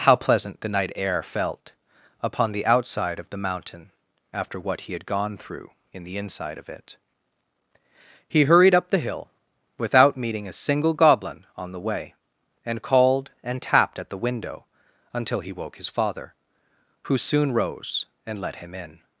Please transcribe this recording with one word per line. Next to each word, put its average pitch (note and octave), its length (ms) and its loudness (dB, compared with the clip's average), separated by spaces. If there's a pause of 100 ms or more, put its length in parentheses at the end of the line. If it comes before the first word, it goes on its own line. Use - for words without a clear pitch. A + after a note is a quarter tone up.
How C3 140 8
pleasant G#2+ 460 0
the G#2+ 80 -4
night G2 260 -2
air F#2+ 260 -2
felt - 520 -6 (500)
upon A2+ 300 0
the G#2 120 -4
outside A2 540 2
of E2+ 100 -12
the G2 80 -8
mountain F#2 540 -6 (420)
after G2 260 -6
what F2+ 220 -4
he - 120 -8
had F2 120 -8
gone G2+ 320 -2
through - 320 -12 (240)
in F2+ 120 -12
the F#2 120 -8
inside D#2+ 400 -6
of D2 120 -14
it! - 280 -14 (1300)
He D3+ 180 4
hurried F3+ 280 8
up F3 160 2
the G3 80 2
hill G2+ 300 -4 (500)
without C3 400 4
meeting A2 300 -4
a F#2 60 -10
single D3 420 0
goblin G#2 500 2 (100)
on F2+ 160 -8
the F#2 80 -8
way, F2+ 360 -6 (500)
and A#2 160 -4
called C3 480 4 (140)
and B2+ 180 -4
tapped - 380 2
at F#2 100 -10
the G2+ 80 -6
window G#2 480 -4 (480)
until A#2 280 -2
he F#2 100 -8
woke F2 260 -8
his - 120 -8
father, G#2 440 -2 (720)
who C#3 120 2
soon D3 360 0
rose F#2+ 560 -2 (180)
and G#2+ 160 -6
let F#2 140 -6
him F2 180 -14
in. E2 280 -12 (180)